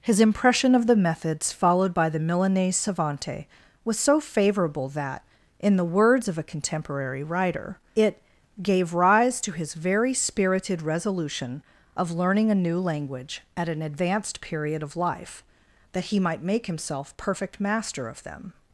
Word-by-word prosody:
His 230 -3 +2
impression 250 +4 +6
of 240 -2 +4
the 240 - +7
methods 165 -5 0
followed 180 +1 +3
by 165 -3 +3
the 160 0 -3
Milanese 185 +2 +2
savante 165 -8 -3 0.4
was 225 -2 -1
so 285 +4 +5
favorable 200 - 0
that, 140 -1 -7 0.4
in 200 +1 +4
the 180 - +2
words 225 +8 +4
of 185 -5 -4
a 155 - -7
contemporary 140 -4 -5
writer, 180 +3 -3 0.2
it 215 -3 +3 0.4
"gave 185 -3 +1
rise 215 +8 +5
to 205 - -2
his 165 -4 -7
very 200 +10 +1
spirited 190 -7 0
resolution 155 -5 -4 0.4
of 180 -2 -1
learning 190 +5 +2
a 200 -3 +3
new 170 +1 0
language 145 -6 -5
at 170 0 -2
an 160 -1 -4
advanced 180 +7 -3
period 155 -1 -5
of 145 0 -10
life, 175 0 -5 0.5
that 185 -1 -4
he 200 +2 0
might 170 -4 -1
make 215 +7 -2
himself 155 -6 -7
perfect 195 +1 -5
master 205 - -3
of - - -14
them." - - -14
180 Hz, 155 wpm, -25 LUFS, 160-205 Hz, 0.5 s, the